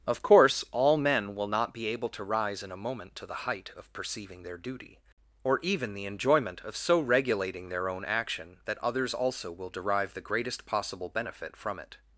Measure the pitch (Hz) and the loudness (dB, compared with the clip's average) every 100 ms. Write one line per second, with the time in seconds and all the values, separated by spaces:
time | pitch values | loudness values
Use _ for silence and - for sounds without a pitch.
0 | - 120 - 208 135 - - 120 139 151 | -2 -4 10 12 12 6 -4 4 4 6
1 | 143 131 101 101 101 107 117 113 110 117 | 4 2 0 -4 0 0 0 -2 -4 -2
2 | 113 - 98 110 104 98 98 92 110 123 | -4 -6 -2 0 0 -4 -8 -8 -6 -6
3 | 92 - 95 90 - 104 87 90 - - | -10 -14 -10 -6 -4 -6 -8 -16 -14 -10
4 | 92 - 98 90 90 87 120 131 - - | -8 -8 -12 -14 -12 -10 -10 -12 -14 -20
5 | _ _ _ _ 131 135 175 190 117 101 | _ _ _ _ 0 0 0 -2 -4 -6
6 | 98 98 127 151 107 90 107 - - 170 | -8 -2 2 4 2 -8 -12 -8 2 2
7 | 131 123 131 104 95 90 90 90 92 92 | 4 2 2 0 -2 -6 -6 -4 -2 -4
8 | 98 110 117 - 82 92 - 107 120 123 | -2 -4 -4 -8 -10 -12 -8 -4 -4 -2
9 | 123 - 127 - 90 85 92 92 95 101 | -4 -2 -4 -4 -10 -10 -10 -6 0 0
10 | 98 - - 107 120 - - 104 101 92 | 0 -8 -4 -4 -2 -8 -4 -4 -4 -8
11 | 87 110 120 - 80 - 107 92 71 - | -6 -6 -6 -10 -12 -8 -8 -8 -12 -20
12 | _ | _